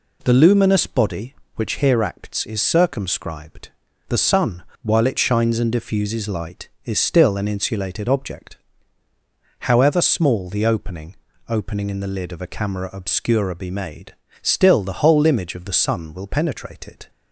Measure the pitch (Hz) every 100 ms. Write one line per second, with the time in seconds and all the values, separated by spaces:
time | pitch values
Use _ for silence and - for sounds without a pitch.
0 | _ _ - 123 165 202 190 190 - -
1 | 107 85 123 _ _ - 110 - 139 120
2 | 95 - - - - 110 - 165 175 -
3 | 95 - 87 78 78 - - _ _ _
4 | _ 120 - 190 143 87 - _ 110 110
5 | 120 - - 117 117 113 117 117 - 104
6 | 104 113 101 90 82 - - _ - 107
7 | - 175 131 98 104 101 - 104 95 92
8 | 107 135 - 73 - - _ _ _ _
9 | _ _ _ _ _ _ - 120 139 175
10 | - - 160 110 92 104 110 110 107 85
11 | 80 - _ _ - 113 - 104 101 98
12 | 98 95 87 85 90 - 104 95 92 98
13 | 90 - - 113 98 87 92 98 90 76
14 | 92 _ _ _ - - 185 131 95 -
15 | 156 151 156 123 87 90 90 - - 104
16 | 80 80 101 - 165 117 - 82 - -
17 | - _ _